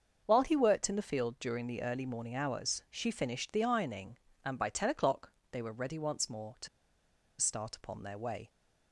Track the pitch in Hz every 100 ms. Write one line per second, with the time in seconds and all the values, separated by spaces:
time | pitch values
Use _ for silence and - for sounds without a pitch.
0 | _ _ - 226 269 302 226 196 - 202
1 | - 139 117 120 127 120 120 120 120 123
2 | 131 117 117 127 143 120 - - - -
3 | 233 - 131 123 - 214 233 233 156 98
4 | 95 120 - _ 139 131 110 - 220 -
5 | 139 - - _ _ 127 113 113 131 156
6 | 151 131 - 110 107 - - _ _ _
7 | _ _ _ - - 113 107 - - 107
8 | 104 104 117 104 107 _ _ _ _